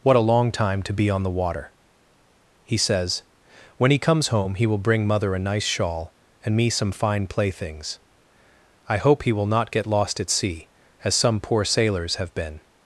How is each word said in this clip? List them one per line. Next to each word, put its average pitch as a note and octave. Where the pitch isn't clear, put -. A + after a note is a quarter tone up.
What C3
a A2+
long A#2+
time G2
to -
be G2+
on F#2+
the F#2
water! E2+
He A2+
says, F2+
when C3
he C#3+
comes D#3+
home G2
he A2
will G#2+
bring A2
mother G#2
a F#2
nice G2+
shawl E2+
and A2
me A#2
some G#2
fine G#2
playthings. F2
I A2
hope C#3
he A#2+
will G#2
not A2
get G#2+
lost G#2
at F#2+
sea, E2+
as G2+
some A2+
poor G#2+
sailors G2
have F2+
been. D#2+